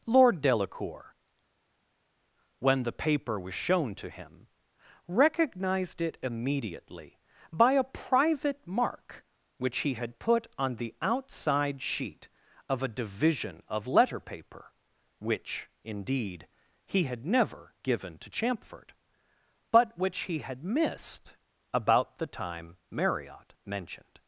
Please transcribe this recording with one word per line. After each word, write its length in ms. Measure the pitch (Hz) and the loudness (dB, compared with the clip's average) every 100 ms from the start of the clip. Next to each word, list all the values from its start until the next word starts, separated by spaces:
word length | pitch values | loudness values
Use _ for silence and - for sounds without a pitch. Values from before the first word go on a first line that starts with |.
| - | 6
Lord 340 | 254 254 175 | 6 6 6
Delacour, 720 | 135 117 98 - 95 76 - _ _ _ _ _ _ _ _ _ _ _ _ _ _ _ | 2 4 0 -2 -6 -6 -16 _ _ _ _ _ _ _ _ _ _ _ _ _ _ _
when 240 | 131 135 | 2 2
the 100 | 117 | 0
paper 480 | - 156 147 - 104 | -2 0 0 0 -4
was 120 | 92 | -4
shown 400 | - - 185 131 | -6 0 2 2
to 140 | 95 90 | -4 -10
him, 380 | - 76 82 104 _ _ _ - - - | -12 -16 -16 -20 _ _ _ -20 -20 -4
recognized 920 | 185 302 330 302 180 190 190 180 - | 4 4 4 -2 0 0 0 -2 -2
it 160 | 165 - | -4 -2
immediately 960 | 127 117 123 143 110 78 _ 87 76 _ _ _ - | -4 -2 -2 -2 -2 -8 _ -14 -14 _ _ _ -14
by 220 | 160 240 | 4 4
a 100 | 277 | 6
private 840 | 262 - - 269 320 302 285 277 | 0 -8 2 4 4 2 -2 -4
mark 600 | - 196 240 - - - _ _ _ _ | -6 -2 -2 -4 -16 -20 _ _ _ _
which 220 | 127 - | -2 0
he 160 | 151 | -2
had 240 | 113 120 - | -2 -8 -4
put 280 | - 233 - - | 0 0 0 -4
on 200 | 135 117 | -2 -2
the 180 | 117 _ | -6 _
outside 800 | 170 254 - - - 143 143 139 | -2 -2 -4 -4 0 2 0 -4
sheet 460 | - - 117 - - _ _ - - | -6 -4 -6 -10 -20 _ _ -20 -2
of 140 | 131 | 0
a 40 | 131 | 0
division 760 | 110 110 98 156 151 104 80 _ | -2 -4 2 2 2 -6 -10 _
of 200 | 107 113 | -4 4
letter 320 | 160 247 110 | 4 4 0
paper, 540 | - 85 - - - _ _ _ _ _ | -8 -12 -12 -20 -20 _ _ _ _ _
which, 520 | 107 107 - - - _ | 0 0 -2 -10 -10 _
indeed, 600 | 110 104 95 135 104 87 - _ _ _ _ | -8 -8 -2 -2 -2 -8 -16 _ _ _ _
he 180 | 196 | 0
had 220 | 143 120 135 | 0 -2 0
never 480 | 247 147 73 82 _ | 2 2 -2 -18 _
given 380 | 131 117 92 80 | 0 0 -2 -12
to 100 | - | -10
Champfort, 640 | - 240 240 - - - _ _ _ _ _ _ _ _ | -4 -2 -2 -8 -16 -16 _ _ _ _ _ _ _ _
but 260 | 233 220 - | 6 6 -2
which 220 | 185 - | -4 -2
he 200 | - 156 | -4 -4
had 240 | 120 127 | -4 -8
missed 680 | 170 254 330 69 - - - - _ _ _ | -2 0 0 -2 -10 -12 -16 -20 _ _ _
about 460 | 127 113 117 131 - | 0 4 4 2 -6
the 80 | 160 | -8
time 500 | - 90 85 82 90 _ | -6 -6 -6 -12 -18 _
Marriott 640 | 120 185 95 69 71 _ - | -2 -2 -2 -6 -16 _ -18
mentioned. 560 | - 101 87 - _ - | -8 -6 -6 -14 _ -20